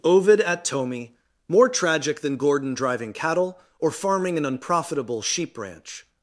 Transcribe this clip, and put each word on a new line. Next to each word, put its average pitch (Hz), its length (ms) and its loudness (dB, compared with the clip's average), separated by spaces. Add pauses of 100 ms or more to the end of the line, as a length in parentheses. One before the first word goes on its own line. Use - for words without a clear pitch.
Ovid 190 380 6
at 175 240 -2
Tomi 127 480 -6 (340)
more 220 220 6
tragic 160 520 0
than 139 140 -2
Gordon 139 380 0
driving 123 400 -4
cattle 175 480 -2 (200)
or 160 120 0
farming 185 460 -2
an 151 80 0
unprofitable 131 760 -4
sheep - 360 -6
ranch. 92 480 -14 (180)